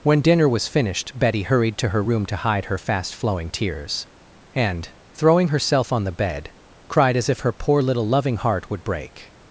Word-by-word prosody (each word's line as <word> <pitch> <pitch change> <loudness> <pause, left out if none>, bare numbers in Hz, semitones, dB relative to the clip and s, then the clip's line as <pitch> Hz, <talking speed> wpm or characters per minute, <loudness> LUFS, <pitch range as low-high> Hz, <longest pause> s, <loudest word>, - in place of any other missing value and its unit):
When 150 -1 +5
dinner 160 -1 +5
was 115 -4 0
finished 115 - -1
Betty 115 -4 +1
hurried 115 -2 +1
to 120 - 0
her 105 +1 0
room 110 -1 0
to - - -5
hide 105 -5 -1
her 95 - -3
fast - - -3
flowing 85 -3 -3
tears, - - -4 0.5
and, 95 -9 -1 0.3
throwing 165 +2 +4
herself 140 -4 +1
on 115 -5 0
the 95 - -4
bed, - - -4 0.4
cried 130 -5 +4
as 120 - -1
if 140 - 0
her 120 - 0
poor 145 +5 +1
little 125 -4 0
loving 135 -2 +1
heart - - -2
would - - -7
break. - - -8
120 Hz, 195 wpm, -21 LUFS, 105-145 Hz, 0.5 s, When